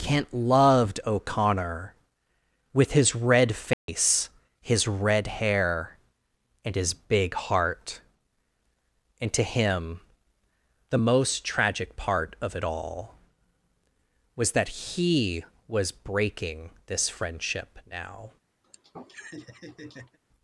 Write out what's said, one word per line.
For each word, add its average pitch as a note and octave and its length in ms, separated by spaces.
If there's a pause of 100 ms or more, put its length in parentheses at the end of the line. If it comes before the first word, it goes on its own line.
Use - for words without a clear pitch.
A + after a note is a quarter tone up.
Kent - 320
loved B2+ 720
O'Connor, F#2+ 880 (800)
with C3 200
his C3+ 220
red A#2+ 400
face, - 760 (300)
his - 280
red G#2 400
hair, F2+ 720 (680)
and A2 100
his F2+ 200
big G2 400
heart, - 680 (1200)
and A2 100
to - 120
him F#2 580 (880)
the C3+ 80
most B2 480
tragic G2+ 540
part E2+ 420
of G2+ 160
it E2+ 80
all E2 560 (1160)
was A#2 160
that G#2+ 160
he B2+ 760 (240)
was F#2+ 240
breaking F#2+ 800 (180)
this - 220
friendship - 680 (100)
now. F#2+ 420 (2000)